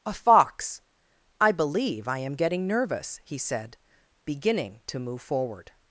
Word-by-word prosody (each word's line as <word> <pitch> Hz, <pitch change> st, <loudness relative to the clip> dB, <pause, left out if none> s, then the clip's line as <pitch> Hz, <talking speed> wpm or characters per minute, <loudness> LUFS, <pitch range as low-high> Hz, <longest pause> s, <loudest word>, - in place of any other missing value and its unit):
"A 215 Hz, -, -4 dB
fox! 230 Hz, +3 st, +5 dB, 0.6 s
I 215 Hz, 0 st, +7 dB
believe 160 Hz, -, -2 dB
I 130 Hz, +1 st, -1 dB
am 135 Hz, +2 st, -6 dB
getting 175 Hz, +4 st, 0 dB
nervous," 235 Hz, +6 st, -2 dB
he 145 Hz, -, -9 dB
said, 115 Hz, -4 st, -5 dB, 0.5 s
beginning 145 Hz, -, -2 dB
to 135 Hz, -, -6 dB
move 125 Hz, 0 st, -8 dB
forward. 125 Hz, -, -5 dB
145 Hz, 140 wpm, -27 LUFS, 125-205 Hz, 0.6 s, I